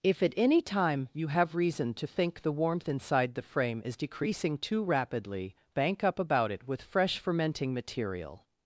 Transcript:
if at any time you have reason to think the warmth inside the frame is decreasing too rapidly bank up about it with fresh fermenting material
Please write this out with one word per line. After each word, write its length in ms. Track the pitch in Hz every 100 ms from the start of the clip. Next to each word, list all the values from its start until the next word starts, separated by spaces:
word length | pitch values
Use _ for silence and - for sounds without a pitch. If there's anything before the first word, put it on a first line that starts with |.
if 200 | 185 185
at 100 | 175
any 280 | - 247 330
time 460 | - 202 175 143 131
you 140 | 151 160
have 260 | 160 170
reason 400 | 165 175 - 120
to 140 | 113 147
think 360 | - 175 -
the 120 | 160
warmth 340 | 147 165 170 -
inside 460 | 139 - 139 127
the 80 | 123
frame 420 | - 147 123 113
is 120 | 123 123
decreasing 640 | 151 - 185 202 170 147
too 240 | - 214
rapidly 720 | 196 143 123 120 101 98 92 _ _
bank 320 | - 147 190
up 140 | 196 175
about 320 | 170 135 110
it 180 | 98 123
with 140 | 131
fresh 360 | - 190 185 -
fermenting 540 | - 170 156 151 131
material 760 | 123 - - 104 90 76 - _ _